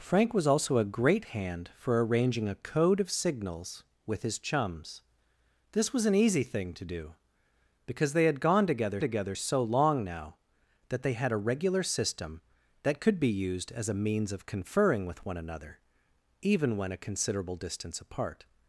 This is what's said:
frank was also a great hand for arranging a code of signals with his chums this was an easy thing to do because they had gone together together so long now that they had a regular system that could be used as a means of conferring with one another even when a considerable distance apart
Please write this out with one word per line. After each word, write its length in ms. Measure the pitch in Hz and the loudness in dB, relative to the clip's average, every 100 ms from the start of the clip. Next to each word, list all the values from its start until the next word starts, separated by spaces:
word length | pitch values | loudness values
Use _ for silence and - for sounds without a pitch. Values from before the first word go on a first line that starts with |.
frank 320 | - 185 233 | 4 4 4
was 140 | 226 147 | 4 4
also 320 | 143 - 123 | 4 4 2
a 60 | |
great 400 | 104 101 117 117 | 2 2 4 4
hand 440 | - 110 92 87 87 - | 0 -6 -4 -6 -10 -8
for 260 | - 117 | 0 2
arranging 460 | 113 117 127 117 104 | 4 4 2 0 -2
a 60 | |
code 440 | 95 - 156 170 196 | -4 -4 2 4 4
of 120 | 190 | 0
signals 720 | - 180 131 95 85 90 - _ _ - | 0 -2 -2 -6 -6 -10 -16 _ _ -6
with 160 | 101 | -4
his 160 | 117 - | -4 -4
chums 640 | - 151 104 80 - - _ _ _ _ _ _ _ | -2 -2 -2 -6 -12 -18 _ _ _ _ _ _ _
this 200 | 208 220 | -2 0
was 140 | 262 214 | 0 2
an 80 | |
easy 260 | 196 226 175 | 4 4 2
thing 320 | 120 107 90 | 0 -4 -4
to 120 | 85 | -8
do 280 | 87 85 78 - _ _ _ _ _ _ | -8 -8 -8 -16 _ _ _ _ _ _
because 280 | - 123 147 | -12 -2 0
they 120 | 160 | 4
had 160 | 160 139 | 4 4
gone 240 | 160 196 | 4 4
together 340 | 190 123 107 98 | 4 2 0 0
together 340 | 135 110 95 | 0 0 -2
so 300 | 95 - 139 | -4 -2 0
long 400 | 113 120 151 143 | 2 4 4 2
now 320 | 95 85 78 - _ _ _ _ _ | -2 -8 -10 -16 _ _ _ _ _
that 140 | 127 | -2
they 100 | 139 | -2
had 180 | 117 131 | 0 0
a 160 | 110 104 | 0 0
regular 360 | 131 185 185 | 0 0 0
system 580 | 175 - 113 - 82 80 _ _ _ _ | -2 -2 -2 -4 -10 -10 _ _ _ _
that 160 | 139 - | -4 2
could 180 | 220 190 | 0 2
be 120 | 135 | 0
used 420 | 101 92 90 - | 2 -2 -4 -6
as 180 | 120 107 | -6 -4
a 60 | |
means 380 | 101 107 107 104 | 0 0 0 -2
of 120 | 98 | -6
conferring 640 | - 101 90 196 208 117 90 | -8 -8 -2 2 2 2 -2
with 180 | 85 | -8
one 120 | 101 87 | -8 -8
another 420 | 80 80 76 - _ _ _ _ _ _ | -8 -10 -12 -20 _ _ _ _ _ _
even 340 | 196 202 139 101 | 0 2 2 0
when 140 | 95 | -4
a 160 | 92 - | -6 -6
considerable 480 | 98 - 101 87 | -4 -2 -2 -4
distance 460 | 90 87 - 85 - | -6 -8 -8 -10 -12
apart 440 | - - 101 78 - _ | -10 -6 -6 -8 -20 _